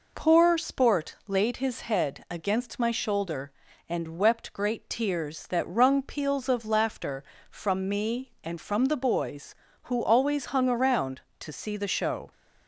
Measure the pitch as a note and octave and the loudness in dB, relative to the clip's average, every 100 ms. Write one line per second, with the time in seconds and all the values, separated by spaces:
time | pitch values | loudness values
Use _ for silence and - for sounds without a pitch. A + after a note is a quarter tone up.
0 | _ - D#4+ E4 E4+ E4 - - B3 F#3 | _ -2 6 6 6 2 -4 2 2 2
1 | - - - G3 A3 B3 C4 A3+ - G3+ | -2 -16 -2 0 0 0 -4 -4 -2 0
2 | D3 C#3 - E3+ G3+ A3+ B3 - A#3 A3+ | 0 -4 -12 -8 0 -2 -2 -2 -2 -2
3 | - G3+ F#3 C#3+ C#3+ _ - - _ E3+ | -2 -2 0 -4 -6 _ -20 -20 _ -4
4 | D#3+ E3 G#3 A#3 - - G3+ A3+ _ - | -4 2 2 2 -8 -4 -2 -2 _ -4
5 | A3 F3 D3+ D#3+ - F3+ - G3 C4 C#4 | -2 0 -4 -8 -4 -2 -2 2 4 4
6 | C4+ - C#4 C#4 B3+ B3 G#3+ G#3+ A3 - | -2 -4 -2 -2 0 -2 0 0 0 -4
7 | D#3 C3+ - - - - G#3 F#3+ F#3+ G3+ | -8 -8 -12 -20 -20 -6 -2 -2 -2 -2
8 | G#3+ A#3+ C4 _ E3+ E3+ - G#3 C4 C#4+ | -2 -4 -8 _ -8 -8 -4 0 2 2
9 | B3+ F#3 B2+ C#3+ - - _ _ - A#3+ | 0 0 -2 -8 -16 -20 _ _ -4 -2
10 | - A#3+ C#4 D4 - C4+ B3+ A#3+ C4 A3+ | 4 4 4 -2 0 0 2 2 2 2
11 | C3+ C3 _ _ - - G#3+ G#3 G3 - | 0 -6 _ _ -12 -8 -6 -4 -4 -2
12 | E3 A#2+ C#3+ _ _ _ | -2 -2 -8 _ _ _